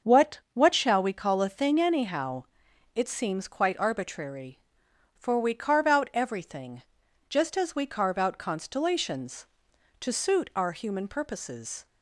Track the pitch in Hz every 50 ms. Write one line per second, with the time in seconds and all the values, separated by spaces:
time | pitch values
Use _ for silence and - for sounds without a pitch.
0 | _ 220 240 269 311 302 - - _ _ _ 240 277 349 - - - 262 208 190
1 | 190 196 196 - - 202 196 190 196 196 - - 277 285 294 320 339 349 339 294
2 | 247 190 175 147 135 131 127 127 - _ _ _ _ _ _ _ _ _ _ 226
3 | 240 - - - 254 202 190 190 185 - - - 196 190 185 - 190 208 170 -
4 | 185 - - - 151 139 139 135 131 127 127 _ _ _ _ _ _ _ _ _
5 | _ _ _ _ - - 240 240 233 233 226 233 - - 294 302 302 302 294 285
6 | 269 - - 240 254 247 226 185 165 _ - 143 131 123 123 120 - _ _ _
7 | _ _ _ _ _ _ - 277 330 320 - 381 370 330 - 285 277 - - -
8 | 202 185 185 190 190 190 - - - 190 160 160 - - - 269 311 349 359 320
9 | - - 156 131 127 127 - - - _ _ _ _ _ _ _ _ _ _ _
10 | - 262 233 - - - 392 370 285 - _ 196 185 175 165 - - 214 196 190
11 | 196 196 - 285 302 - - - - - 123 117 113 - - - - _ _ _